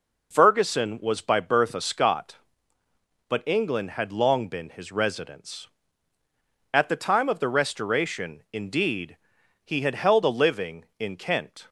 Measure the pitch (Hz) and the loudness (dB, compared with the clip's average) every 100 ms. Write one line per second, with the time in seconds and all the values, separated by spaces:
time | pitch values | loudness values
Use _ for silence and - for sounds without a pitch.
0 | _ _ _ - 196 214 196 135 110 110 | _ _ _ 6 6 6 0 0 -2 -2
1 | 110 110 - 107 87 120 117 92 - - | -2 -2 2 0 4 2 2 -2 -6 2
2 | 120 80 - - _ _ _ _ _ _ | 2 2 -6 -20 _ _ _ _ _ _
3 | _ _ _ 123 - 208 208 120 98 104 | _ _ _ -4 0 -2 0 -2 -4 -6
4 | 104 101 123 135 104 87 82 - 87 98 | -6 0 2 2 -2 -8 -10 -14 -6 0
5 | 107 92 80 71 - - - _ _ _ | 0 -2 -14 -16 -16 -16 -18 _ _ _
6 | _ _ _ _ _ _ _ 139 151 165 | _ _ _ _ _ _ _ 0 2 -2
7 | - 208 269 185 127 135 139 - 104 123 | 2 2 2 -2 0 0 0 -4 -2 -2
8 | 165 - 87 76 _ 107 98 139 190 101 | -2 -6 -10 -10 _ -10 -6 -4 -2 -4
9 | 82 85 _ _ _ _ _ 147 139 127 | -10 -16 _ _ _ _ _ -4 -2 0
10 | 180 220 165 117 160 107 87 82 _ _ | 2 4 2 2 2 2 -8 -10 _ _
11 | 104 92 - 156 76 - - | -8 -6 -4 -4 -4 -20 -20